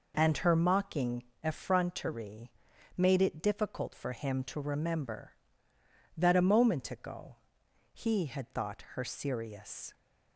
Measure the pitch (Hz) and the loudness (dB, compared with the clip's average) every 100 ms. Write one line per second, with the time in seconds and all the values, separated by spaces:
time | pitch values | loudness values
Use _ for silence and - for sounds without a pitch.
0 | _ - 160 151 175 165 175 190 - 151 | _ 2 2 4 4 4 4 2 0 -2
1 | 123 123 - _ 160 - - 185 175 - | -2 -2 -8 _ -6 -6 0 2 2 -4
2 | 170 120 104 107 120 _ _ _ - - | -6 -6 -8 -12 -16 _ _ _ -14 2
3 | 185 185 185 151 208 - 208 - 127 - | 4 6 4 2 -2 0 -4 -2 -6 -6
4 | 127 123 139 131 127 151 143 143 165 165 | -8 -4 -2 -2 -4 -6 -4 -2 -2 -2
5 | 127 110 - _ _ _ _ _ _ _ | -4 -8 -12 _ _ _ _ _ _ _
6 | _ - 175 180 180 214 247 185 - - | _ 2 4 6 6 4 4 2 -4 -10
7 | 101 101 104 - _ _ _ _ _ - | -10 -10 -12 -20 _ _ _ _ _ -6
8 | 226 214 151 139 123 - 104 101 - - | -2 0 -2 -6 -6 -6 -6 -8 -10 -8
9 | 123 - 143 120 113 101 - - - _ | -6 -4 -4 -4 -6 -10 -10 -10 -10 _
10 | _ _ _ | _ _ _